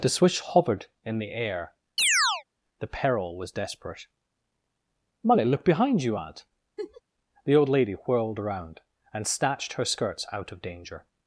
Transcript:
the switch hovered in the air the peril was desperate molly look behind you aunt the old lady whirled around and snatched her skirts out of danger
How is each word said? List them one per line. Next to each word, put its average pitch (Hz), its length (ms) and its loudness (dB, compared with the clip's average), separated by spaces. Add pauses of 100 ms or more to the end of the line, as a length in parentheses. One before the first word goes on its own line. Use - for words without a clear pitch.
the 127 80 2
switch - 300 4
hovered - 480 2 (180)
in 113 140 -2
the 104 120 -6
air 98 420 -4 (1040)
the - 80 -8
peril 95 500 -2
was 92 140 -8
desperate - 560 -10 (1120)
molly 220 220 6
look 127 220 2
behind 185 380 4
you 113 120 0
aunt 80 320 -10 (1000)
the 143 120 4
old 147 120 6
lady 127 260 2
whirled 113 440 -2
around 92 420 -6 (320)
and 107 140 -6
snatched - 460 -2
her 127 120 -2
skirts - 460 -4
out 101 220 -8
of 92 80 -16
danger 87 440 -12 (220)